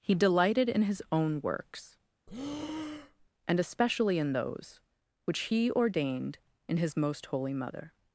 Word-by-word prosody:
He 200 - +3
delighted 195 +6 +5
in 215 -2 +3
his 205 -2 -2
own 155 -2 +1
works, - - -6 1.5
and 175 - +3
especially 210 -1 +2
in 145 -3 0
those, - - -5 0.4
which - - -2
He 230 +2 +3
ordained 155 - 0 0.3
in 165 - 0
his 165 -3 0
most 145 -1 -1
holy 135 -1 -3
Mother. 135 +4 -7
170 Hz, 135 wpm, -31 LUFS, 145-215 Hz, 1.5 s, delighted